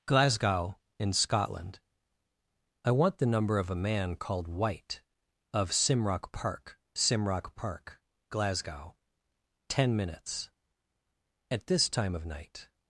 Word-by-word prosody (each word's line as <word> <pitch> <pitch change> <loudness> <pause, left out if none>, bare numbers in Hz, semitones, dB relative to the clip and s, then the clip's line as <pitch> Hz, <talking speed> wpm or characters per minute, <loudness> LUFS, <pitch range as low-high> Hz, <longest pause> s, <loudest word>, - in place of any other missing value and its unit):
Glasgow, 100 -9 +4 0.2
in 100 -2 -1
Scotland. 95 - +1 1.0
I - - +2
want 160 +10 +4
the 135 - +3
number 110 -2 +2
of 95 -1 -3
a 95 - -3
man 95 -1 -1
called 90 0 -5
White, 95 +1 -4 0.5
of 100 -4 +1
Simrock 105 -3 +3
Park, - - -7 0.2
Simrock 100 -6 +2
Park, - - -9 0.3
Glasgow... 100 -4 -3 0.7
ten 130 -4 +3
minutes... 90 -7 -4 1.0
at 100 - -3
this 180 -5 +5
time 100 -7 -1
of 85 -1 -7
night..." 80 0 -12
100 Hz, 115 wpm, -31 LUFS, 90-115 Hz, 1.0 s, this